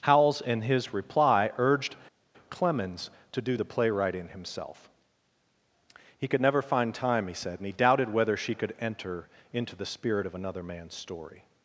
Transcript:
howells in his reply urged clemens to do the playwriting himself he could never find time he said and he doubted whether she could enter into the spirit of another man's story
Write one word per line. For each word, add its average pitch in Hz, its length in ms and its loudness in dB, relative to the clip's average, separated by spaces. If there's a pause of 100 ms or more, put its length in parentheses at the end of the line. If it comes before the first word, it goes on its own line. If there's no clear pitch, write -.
howells 147 400 6
in 117 200 0
his 123 320 0
reply 107 640 4
urged 131 380 2 (540)
clemens 107 640 -4 (220)
to 131 80 -4
do 120 160 -2
the 107 100 -2
playwriting 98 640 0
himself - 640 -12 (1300)
he 135 100 -4
could 127 140 2
never 143 200 4
find 120 320 0
time 117 340 0
he 90 60 -8
said 87 260 -8
and 98 60 -10
he 98 60 -6
doubted 123 400 4
whether 110 260 2
she - 160 -4
could 104 260 -6
enter 95 480 -8 (240)
into 120 240 -6
the 92 100 -8
spirit 101 400 -2
of 90 100 -8
another 92 260 -6
man's 85 320 -12
story - 520 -14 (180)